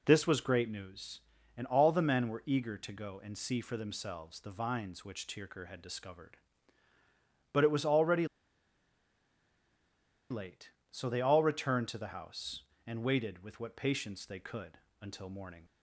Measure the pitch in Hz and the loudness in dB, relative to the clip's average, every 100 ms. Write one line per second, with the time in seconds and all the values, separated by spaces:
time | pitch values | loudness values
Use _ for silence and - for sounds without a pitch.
0 | - 156 170 135 - 123 113 104 95 98 | 8 8 8 2 4 2 2 -4 -10 -14
1 | - - _ _ _ - 127 127 156 165 | -14 -16 _ _ _ -12 0 6 6 6
2 | 151 127 117 113 - 135 117 101 - 104 | 4 2 0 -4 0 0 0 -8 -10 -8
3 | 104 98 107 104 - 123 - 117 104 104 | -8 -10 -10 -8 -4 -4 -2 -6 -6 -6
4 | 104 85 80 - 107 90 117 123 98 87 | -6 -8 -10 -14 -14 -4 -2 -2 -4 -10
5 | 98 92 - - 98 95 87 92 90 - | -12 -10 -10 -10 -10 -12 -12 -14 -12 -12
6 | 95 87 85 - _ _ _ _ _ _ | -12 -16 -18 -20 _ _ _ _ _ _
7 | _ _ _ _ _ 143 151 151 156 151 | _ _ _ _ _ 4 4 4 4 4
8 | 160 170 165 _ _ _ _ _ _ _ | 6 2 0 _ _ _ _ _ _ _
9 | _ _ _ _ _ _ _ _ _ _ | _ _ _ _ _ _ _ _ _ _
10 | _ _ _ 113 95 - - _ _ - | _ _ _ -8 -8 -12 -20 _ _ -6
11 | 127 120 127 151 156 147 - 123 113 107 | -2 2 6 8 6 2 2 2 0 -6
12 | 101 92 85 - - - _ _ - 113 | -8 -10 -12 -12 -10 -12 _ _ -8 -4
13 | 120 135 107 87 101 - 113 - 135 139 | 2 2 0 -8 -16 -10 -10 -4 -2 -2
14 | 107 95 - 98 - 113 87 - _ _ | -4 -10 -10 -12 -8 -10 -10 -16 _ _
15 | 101 - 95 98 92 85 82 _ | -14 -10 -10 -10 -10 -14 -20 _